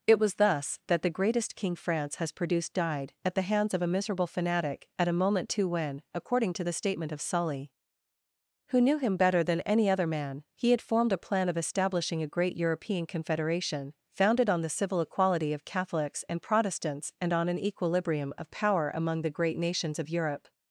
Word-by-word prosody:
It 225 -2 +9
was 210 -3 +2
thus 185 -9 +2
that 170 -2 +2
the 180 - +2
greatest 225 +6 0
King 185 -4 -2
France 155 -4 -2
has 165 -3 -3
produced 170 -1 -1
died 155 -7 -2
at 185 -1 -1
the 190 - +2
hands 210 +2 +1
of 185 - 0
a 175 - +1
miserable 190 0 0
fanatic, 175 -4 -2
at 175 -2 +2
a 175 - +2
moment 185 +1 +2
too 200 -3 +1
when, 155 -5 -3
according 225 +3 0
to 180 - -4
the 175 0 -2
statement 170 -4 -2
of 150 -1 -6
Sully, 150 -6 -2 1.0
who 250 -1 +4
knew 275 +5 +5
him 235 -10 0
better 185 -2 +5
than 170 0 +1
any 210 0 +3
other 190 -3 +2
man, 145 -2 -4
he 240 - +3
had 240 -1 +4
formed 230 0 +2
a 195 - +3
plan 185 +1 0
of 170 - -2
establishing 175 -1 0
a - - -3
great 175 +4 0
European 170 +2 -1
confederation, 160 -3 -2 0.2
founded 220 +4 +4
on 175 -4 +3
the 160 - -3
civil 190 +2 0
equality 170 -2 +1
of 145 0 -8
Catholics 170 -6 -2
and 170 0 -3
Protestants 185 -9 0
and 175 -1 0
on 170 +1 +2
an 175 - -1
equilibrium 175 -7 -1
of 155 - -10
power 185 -8 +1
among 165 0 -1
the 160 - +1
great 165 +2 -1
nations 170 -2 -1
of 155 -2 -4
Europe. 160 -4 -2
175 Hz, 200 wpm, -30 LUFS, 160-195 Hz, 1.0 s, It